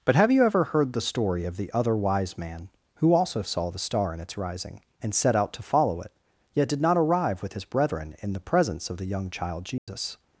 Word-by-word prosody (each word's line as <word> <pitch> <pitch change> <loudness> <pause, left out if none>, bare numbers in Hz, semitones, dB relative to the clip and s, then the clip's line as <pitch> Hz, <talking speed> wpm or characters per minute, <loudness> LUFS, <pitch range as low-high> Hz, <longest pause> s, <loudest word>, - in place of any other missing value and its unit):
But - - +4
have 215 +5 +7
you 265 -1 +7
ever 200 -6 +4
heard 150 -5 +1
the 115 - -1
story 95 -8 -1
of 90 0 -7
the 100 -3 -6
Other 115 -1 +2
Wise 95 -3 0
Man, 85 +2 -10 0.3
who 160 +2 +5
also 170 - +2
saw 85 -2 -3
the 95 - -10
star 95 -3 -1
in - - -11
its 85 +3 -10
rising, 90 -2 -7 0.2
and 110 - -5
set 120 +3 +4
out 105 -1 +1
to - - -10
follow - - +2
it, - - -14 0.4
yet 145 -1 +2
did 145 -1 -1
not 170 +2 +4
arrive 165 - +2
with 100 - -7
his 100 -3 -8
brethren 100 - -1
in 100 -2 -5
the 95 - -6
presence 170 - +1
of 90 - -7
the 95 - -7
young 95 -1 -4
child 85 -1 -6
Jesus? 125 +7 -7
100 Hz, 235 wpm, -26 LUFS, 90-145 Hz, 0.4 s, have